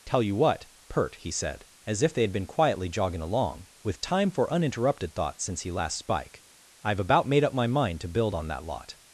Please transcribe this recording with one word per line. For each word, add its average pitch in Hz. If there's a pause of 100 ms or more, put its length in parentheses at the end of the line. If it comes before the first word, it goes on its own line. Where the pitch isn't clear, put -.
"Tell 127
you 101
what, 127 (240)
Pert," 101
he 90
said, 76 (220)
as 107
if 165
they 123
had 104
been 95
quietly 95
jogging 90
along, 90 (160)
with 104
time 190
for -
uninterrupted 131
thought 78
since 90
he 95
last 85
spike, - (400)
"I've 104
about 131
made 139
up 147
my 123
mind 120
to 92
build 101
on 78
that 76
lot." - (180)